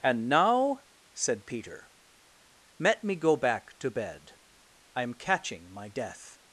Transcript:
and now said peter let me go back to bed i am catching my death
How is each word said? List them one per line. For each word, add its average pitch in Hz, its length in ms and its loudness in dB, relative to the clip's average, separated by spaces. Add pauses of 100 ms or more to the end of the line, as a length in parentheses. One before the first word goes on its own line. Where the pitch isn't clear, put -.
and 120 240 2
now 240 520 4 (340)
said 110 320 -2
peter 101 440 -12 (880)
let 196 240 2
me 196 120 -2
go 156 200 4
back 120 440 -2
to 131 120 -4
bed 90 460 -8 (580)
i 127 80 -4
am 120 100 -6
catching 90 580 -4
my 101 180 -12
death - 500 -10 (140)